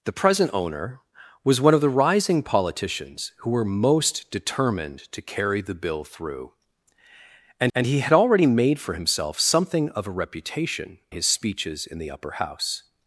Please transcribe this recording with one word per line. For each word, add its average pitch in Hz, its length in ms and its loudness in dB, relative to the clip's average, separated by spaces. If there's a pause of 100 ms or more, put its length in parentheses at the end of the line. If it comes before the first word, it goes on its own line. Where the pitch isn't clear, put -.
The 104 100 -6
present 196 380 2
owner 87 500 -4 (420)
was 131 180 4
one 151 140 8
of 147 60 2
the 143 80 4
rising 160 520 2
politicians 90 960 -4
who 117 120 -4
were 120 140 0
most 120 640 0
determined 92 800 -4
to - 100 -12
carry 101 400 -4
the 95 140 -8
Bill 80 280 -6
through; 69 500 -12 (1040)
and 123 140 4
and 123 120 0
he 139 140 2
had 135 140 2
already 190 340 6
made 127 320 4
for 87 160 -6
himself 82 460 -4
something 165 480 2
of 104 180 -6
a 95 80 -8
reputation 92 920 -6
his 82 180 -6
speeches - 580 -4
in 82 140 -12
the 78 100 -8
Upper 71 220 -10
House. - 540 -6 (220)